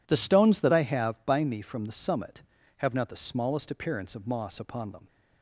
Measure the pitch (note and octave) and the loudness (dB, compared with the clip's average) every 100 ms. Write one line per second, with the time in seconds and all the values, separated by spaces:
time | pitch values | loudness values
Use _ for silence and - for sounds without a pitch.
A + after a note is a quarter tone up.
0 | _ D3+ - G3 A3 G3+ C#3+ E3 B2+ C3 | _ 0 6 6 8 6 4 4 2 0
1 | A2+ A2 - C#3 D3+ G#2+ G2+ A#2+ G#2+ - | -2 -4 0 0 0 -4 -6 -8 -6 -6
2 | - D3+ - - _ _ _ _ C#3 B2+ | -4 -4 -6 -14 _ _ _ _ -2 -2
3 | A#2+ F2+ - B2+ A#2+ D3 - D3 E3+ A#2+ | -4 -8 -6 -4 -2 -4 -6 -8 -6 -6
4 | F2+ A#2 G2+ A#2+ A2 - A2 B2 G#2+ F#2+ | -8 -10 -6 -6 -6 -10 -10 -10 -10 -12
5 | G2 _ _ _ | -20 _ _ _